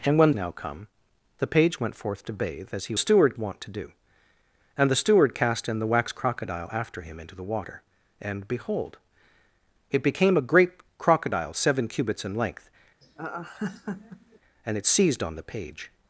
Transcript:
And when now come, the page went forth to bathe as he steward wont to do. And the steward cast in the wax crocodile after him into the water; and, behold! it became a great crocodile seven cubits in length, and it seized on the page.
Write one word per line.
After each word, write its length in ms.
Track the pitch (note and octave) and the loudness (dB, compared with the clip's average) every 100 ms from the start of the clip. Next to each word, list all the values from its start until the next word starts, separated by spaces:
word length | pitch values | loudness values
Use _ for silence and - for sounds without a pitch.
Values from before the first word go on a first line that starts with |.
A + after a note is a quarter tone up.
And 120 | C#3+ D#3 | 2 6
when 140 | D#3 | 6
now 180 | A2+ F2+ | 4 -4
come, 360 | - D#2+ D2+ G#2 _ _ _ _ _ | -6 -10 -12 -16 _ _ _ _ _
the 60 | A#2 | 0
page 340 | D#3+ E3+ - | 2 2 0
went 160 | - - | -6 -6
forth 280 | G#2+ G2+ - | -8 -8 -8
to 60 | |
bathe 360 | G#2 F#2+ D2 F#2 | -6 -6 -6 -10
as 140 | G2+ - | -10 -4
he 100 | G#2+ | -4
steward 400 | - G#3+ C#3+ - | 4 6 6 2
wont 240 | G#2+ - | -8 -8
to 100 | - | -10
do. 180 | G2+ - _ _ _ _ _ _ _ _ - | -10 -10 _ _ _ _ _ _ _ _ 0
And 120 | C#3 | 2
the 60 | |
steward 400 | C3 - G#3 C3+ | 2 4 6 6
cast 340 | - A#2+ A2+ - | 2 0 0 -4
in 100 | A2 | -4
the 80 | A2 | 2
wax 240 | A#2 A#2+ | 0 0
crocodile 580 | - B2+ A2+ F#2+ F2 E2 | -4 -4 -4 -8 -8 -6
after 300 | A2+ A#2 - | -8 -8 -10
him 180 | E2 D#2+ | -12 -14
into 160 | E2 | -14
the 80 | F#2 | -12
water; 400 | F#2 A2 F2+ - _ _ _ _ | -6 -6 -8 -16 _ _ _ _
and, 280 | G#2 G2+ G2+ | -8 -8 -6
behold! 500 | A#2+ - G3+ F2+ - _ _ _ _ _ _ _ _ _ | -8 -4 -6 -6 -12 _ _ _ _ _ _ _ _ _
it 100 | C3+ | 0
became 360 | C#3+ - F#3+ F3 | 0 4 4 4
a 100 | A#2+ | 6
great 240 | E3+ F3+ _ _ _ | 4 4 _ _ _
crocodile 540 | - D#3+ - F#2+ D#2 | 4 4 2 -4 -4
seven 380 | - D3+ C3 A2+ | -2 0 0 -2
cubits 340 | - A2 - | -2 -2 -4
in 100 | G2 | -6
length, 360 | G#2 A2+ - _ _ _ _ _ - D#3+ E3+ E3 - G#3 - - F#3+ - - _ _ _ _ - | -4 -4 -6 _ _ _ _ _ -14 -12 -12 -14 -8 -8 -8 -10 -12 -12 -20 _ _ _ _ -6
and 100 | G#2+ | -4
it 100 | - | 0
seized 380 | - F#3 B2 | 4 4 2
on 120 | E2 D#2 | -6 -8
the 80 | |
page. 460 | - A2+ D#2 D#2 - _ | -10 -10 -10 -14 -20 _